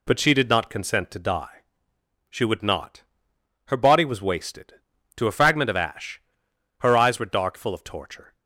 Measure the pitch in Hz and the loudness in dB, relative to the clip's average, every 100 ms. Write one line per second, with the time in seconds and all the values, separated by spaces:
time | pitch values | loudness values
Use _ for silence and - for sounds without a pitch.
0 | - 127 151 135 120 113 - 104 95 107 | 0 0 4 2 4 2 0 -8 -2 -4
1 | 90 98 90 87 65 - _ _ _ _ | -4 -8 -4 -4 -6 -20 _ _ _ _
2 | _ _ _ - 113 110 104 90 - - | _ _ _ -4 -2 0 0 -2 -2 -20
3 | _ _ _ _ _ _ _ 131 139 156 | _ _ _ _ _ _ _ 2 4 4
4 | 151 110 95 85 - - - _ _ _ | 2 -2 -2 -4 -6 -16 -20 _ _ _
5 | _ - 113 - 147 156 127 92 80 - | _ -4 -4 2 2 2 -2 -2 -4 -8
6 | - - _ _ _ _ _ _ 127 120 | -16 -16 _ _ _ _ _ _ 2 4
7 | 123 117 104 104 92 - 113 90 - 78 | 4 0 -4 -2 -2 -4 -6 -6 -10 -14
8 | 71 - - _ | -14 -20 -20 _